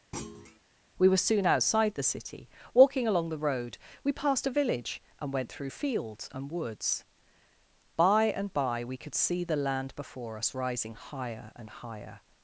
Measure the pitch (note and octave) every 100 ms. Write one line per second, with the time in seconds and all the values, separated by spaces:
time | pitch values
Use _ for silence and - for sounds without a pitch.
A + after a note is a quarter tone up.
0 | _ - - - - _ _ _ _ -
1 | F#3 F#3 - G#3+ F3+ C#3+ - A3 A3 E3+
2 | C3+ - - - - - - A#3+ C4 C4+
3 | A#3 F#3 E3 D#3 D3+ C3 A#2+ - - -
4 | C#4+ C#4 D4 C4+ C#4 B3+ C#4 B2 - -
5 | _ _ C#3 C3+ B2+ - C#3 - C#4+ A3+
6 | A#2 G#2+ - C3+ C#3 E3+ B2+ G#2+ - -
7 | - _ _ _ _ _ _ _ _ -
8 | F3+ G#3+ A3 - G3 D3 C3 A#2+ A#2+ C3
9 | D#3 - - F3+ E3+ D3+ C#3 C3 C3+ -
10 | C3+ C3 A#2 A2 - C3 B2+ B2 - A2
11 | - C#3 B2 A2+ A2 - A2 - A#2 A2
12 | G#2+ G#2 _ _